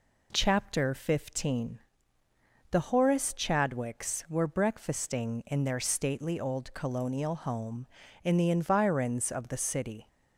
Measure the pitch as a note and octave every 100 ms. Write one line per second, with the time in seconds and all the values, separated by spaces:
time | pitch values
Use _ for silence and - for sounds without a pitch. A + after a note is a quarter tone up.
0 | _ _ _ - G#3 G3 - - C3+ C3+
1 | - D3+ - - D#3 B2 A2+ A#2 _ _
2 | _ _ _ _ _ _ _ F3+ - B3
3 | C4 C#4 - - - D#3 C#3 B2 A#2 -
4 | - - - D#3+ E3 F#3 G#3 - - D3+
5 | - B2+ A2+ A#2 - C#3+ C3+ B2 - -
6 | C#3 C#3 D#3 E3+ C3+ C3 C3+ - C#3 B2+
7 | B2+ C3 D3+ D#3+ C#3+ A#2 A2+ A#2 B2+ -
8 | - - F3 F3 E3+ E3+ E3 G3 G#3 D3
9 | B2 B2 - - A#2+ B2+ - C#3 A2+ A2
10 | - _ _